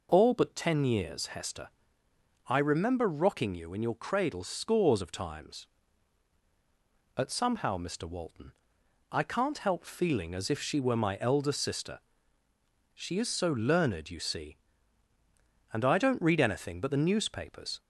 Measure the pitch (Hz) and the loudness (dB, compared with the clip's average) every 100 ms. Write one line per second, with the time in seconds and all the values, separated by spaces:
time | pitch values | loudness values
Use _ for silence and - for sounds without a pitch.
0 | - 175 240 240 151 - 170 151 135 110 | 6 6 8 4 0 0 0 2 4 2
1 | 80 69 - 82 - - 67 _ _ _ | 0 -6 -8 -8 -10 -10 -16 _ _ _
2 | _ _ _ _ - 131 147 151 220 254 | _ _ _ _ 0 2 4 2 2 2
3 | 226 147 185 - 110 87 82 95 117 110 | 0 2 0 2 -2 -2 -6 -4 -4 -4
4 | - 196 180 90 107 - - 220 180 107 | -2 0 0 -4 -8 -8 0 4 6 4
5 | - - 90 78 - - - _ _ _ | 0 -6 -8 -8 -14 -18 -20 _ _ _
6 | _ _ _ _ _ _ _ _ _ _ | _ _ _ _ _ _ _ _ _ _
7 | _ - 127 - 247 233 123 95 87 - | _ -6 -4 -2 -2 0 -2 -2 -6 -8
8 | 85 87 82 - 67 _ _ _ _ _ | -8 -8 -10 -14 -20 _ _ _ _ _
9 | _ 135 156 - 269 285 202 175 - - | _ -4 -2 -2 -2 0 -2 -2 -6 -2
10 | 175 123 85 90 98 143 - 151 127 117 | 0 0 -2 -6 -4 -4 -2 0 2 2
11 | 104 98 120 143 143 139 - - - 65 | 0 0 2 2 0 -2 -4 -6 -10 -14
12 | _ _ _ _ _ _ _ _ _ - | _ _ _ _ _ _ _ _ _ -14
13 | - 175 240 - 175 127 117 170 151 85 | -4 -2 -2 0 0 2 4 4 4 0
14 | 73 82 - 85 76 - _ _ _ _ | -8 -8 -6 -6 -8 -16 _ _ _ _
15 | _ _ _ _ _ _ _ 110 127 180 | _ _ _ _ _ _ _ 0 2 4
16 | 269 254 165 170 117 92 - 87 135 143 | 2 2 2 4 2 0 -6 -6 -2 0
17 | 160 214 - - 80 - - - | 2 2 -2 -6 -10 -12 -12 -12